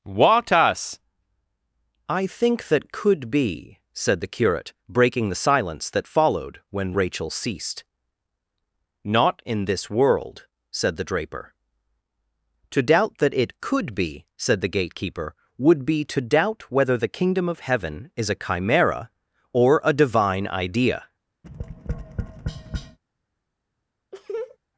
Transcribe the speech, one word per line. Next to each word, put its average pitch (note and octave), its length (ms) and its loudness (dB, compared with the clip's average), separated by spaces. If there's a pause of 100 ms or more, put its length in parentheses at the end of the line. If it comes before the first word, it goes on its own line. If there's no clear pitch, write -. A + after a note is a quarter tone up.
what D3 480 4
us D3 480 2 (1080)
"I F3+ 160 -2
think A#3+ 440 0
that - 220 2
COULD D#3 380 2
be!" G2+ 500 -2 (140)
said G2+ 260 0
the - 80 -6
curate, F#2 460 0 (160)
breaking A#2 400 2
the F2+ 60 -4
silence G2 560 0
that G2+ 160 -2
followed F#2+ 560 0 (100)
when F#2+ 240 -4
Rachel F2+ 360 -2
ceased. - 540 -8 (1200)
"Not A#2 420 2
in G#2+ 200 -2
this F#2+ 240 -4
world," G#2 560 0 (240)
said F2+ 280 -4
the G2 60 -6
draper. D#2 520 -8 (1160)
"To C#3 120 0
doubt E3 340 2
that C#3+ 160 2
it - 260 -2
COULD F#3+ 360 -4
be," D#2+ 320 -6 (100)
said G#2+ 240 0
the G#2 60 -4
gatekeeper, E2+ 680 -6 (220)
"would C#3 280 4
be D3+ 200 -2
to - 160 -4
doubt D#3 500 0
whether B2+ 260 2
the A2 100 -2
kingdom F#3 420 -2
of E3+ 120 -8
heaven F#2+ 540 -4
is A2 140 -4
a G2+ 60 0
chimera F#2+ 720 0 (420)
or B2+ 320 4
a D#3 100 2
divine G#2 540 2
idea." F#2 640 -2 (3750)